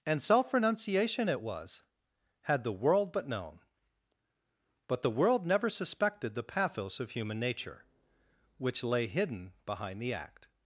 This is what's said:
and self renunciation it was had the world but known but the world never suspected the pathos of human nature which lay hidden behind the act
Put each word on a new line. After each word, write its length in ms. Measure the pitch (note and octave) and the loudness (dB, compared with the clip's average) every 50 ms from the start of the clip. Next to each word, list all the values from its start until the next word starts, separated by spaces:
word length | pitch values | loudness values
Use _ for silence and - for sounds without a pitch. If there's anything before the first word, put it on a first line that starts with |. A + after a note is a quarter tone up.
| _ | _
and 180 | D#3 D#3 D3+ | 0 0 0
self 320 | - - G#3 B3 B3+ - - | 4 6 6 6 6 4 2
renunciation 760 | B3+ A3 A3+ A3+ A3+ - G#3 F#3+ F#3+ A3 A3+ - - A3+ G3 | 2 4 2 2 0 -2 0 2 2 2 2 0 0 0 0
it 120 | C#3+ G2+ | 0 0
was 420 | A2 A2+ F#2+ D#2+ E2 - - - _ _ _ _ _ _ _ _ _ _ _ _ _ | -2 -4 -6 -6 -8 -10 -12 -14 _ _ _ _ _ _ _ _ _ _ _ _ _
had 200 | - D3 C3 A2+ | 0 0 0 0
the 100 | A#2+ G2+ | -4 -4
world 400 | F#2 A2+ D3 F3+ G3+ G3+ F3+ E3 | 2 4 4 4 4 2 0 -2
but 140 | G3+ - | -4 -2
known 320 | C#3 A#2+ G2+ F2 D#2 D2 E2+ _ _ _ _ _ _ _ _ _ _ _ _ _ _ _ _ _ _ _ _ _ _ _ _ _ | -2 -4 -4 -6 -10 -14 -16 _ _ _ _ _ _ _ _ _ _ _ _ _ _ _ _ _ _ _ _ _ _ _ _ _
but 160 | - B2+ - - | -2 -2 2 2
the 80 | B2+ | 0
world 340 | A2 A#2+ D#3+ A3+ B3+ A#3 F3+ | 2 4 4 4 4 2 2
never 240 | E3+ F#3 G3+ A3 A3+ | 2 2 2 2 0
suspected 640 | - - F#3+ - - _ G#3 G#3 G3+ - - A2+ G#2+ | -2 -2 -4 -4 0 _ 0 0 0 -2 -8 -6 -6
the 100 | A#2+ A#2 | -6 -8
pathos 560 | - - F#3+ G3 E3 - - G2 F#2+ - - | -4 -2 0 0 0 -2 -4 -6 -6 -6 -6
of 120 | B2+ G#2+ | -8 -6
human 280 | - A#2 A2 G#2+ A2 A2 | -4 -4 -4 -4 -4 -2
nature 460 | A#2 B2 A#2 - - F2 C2+ - - _ _ _ _ _ _ _ _ _ _ _ _ _ _ | -2 -2 -2 -4 -8 -10 -12 -14 -20 _ _ _ _ _ _ _ _ _ _ _ _ _ _
which 260 | _ C3 B2+ A#2+ - - | _ -2 -2 -2 0 0
lay 240 | A#2+ A#2+ A#2+ A#2+ | 2 2 2 2
hidden 460 | G#2 F#2 E3+ G#3 E3+ A#2 F#2 F2+ F#2+ - _ _ | 0 0 0 0 0 -2 -8 -10 -12 -16 _ _
behind 340 | - G#2 G#2+ G#2 F#2+ F#2+ G#2 | -8 -6 -6 -6 -8 -6 -6
the 140 | A#2 B2+ A#2 | -4 -4 -4
act 380 | F2 D2 - _ - - _ _ _ _ | -4 -6 -10 _ -20 -20 _ _ _ _